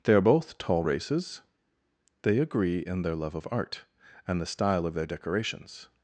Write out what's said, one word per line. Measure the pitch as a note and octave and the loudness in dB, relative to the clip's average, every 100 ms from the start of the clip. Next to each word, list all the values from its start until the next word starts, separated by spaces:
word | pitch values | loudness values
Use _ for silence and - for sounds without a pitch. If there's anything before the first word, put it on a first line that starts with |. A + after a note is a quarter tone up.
They | - | 8
are | G#2 | 6
both | G2+ D#3 - - | 8 4 2 -10
tall | - E2+ | 0 0
races. | D#2+ C#2+ - D#3 F3+ - _ _ _ _ _ _ _ _ | 2 -2 -2 -4 -4 -16 _ _ _ _ _ _ _ _
They | G#2+ A2 | 0 0
agree | D#3+ A2+ F2+ F2 | 0 0 0 0
in | E2+ F#2 | -2 -4
their | E2+ E2 | -2 -2
love | D#2 E2 | -4 -6
of | - | -6
art | A#2+ - - - _ - - - | -6 -6 -10 -16 _ -20 -14 -4
and | F2+ | -4
the | E2 | -4
style | - G2+ F#2 E2+ | -2 0 2 0
of | |
their | E2 D#2+ | -4 -6
decorations. | D#2+ E2 G2 A2+ - - - - _ | -6 -2 -2 -4 -10 -14 -20 -20 _